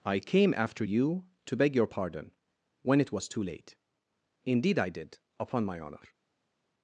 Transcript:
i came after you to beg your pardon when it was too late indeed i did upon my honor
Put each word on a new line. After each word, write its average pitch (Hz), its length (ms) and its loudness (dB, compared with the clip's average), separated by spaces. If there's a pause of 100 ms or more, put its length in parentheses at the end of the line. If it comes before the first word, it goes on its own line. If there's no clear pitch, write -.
i 98 160 0
came 190 360 4
after 110 280 -2
you 131 420 0 (200)
to 117 140 -6
beg 139 180 2
your 113 120 4
pardon 85 440 -8 (520)
when 135 180 4
it 135 100 0
was 98 180 -6
too - 160 -6
late 85 340 -10 (680)
indeed 127 320 2
i 92 140 0
did 82 260 -12 (240)
upon 117 240 -2
my 90 140 -6
honor 73 280 -14 (760)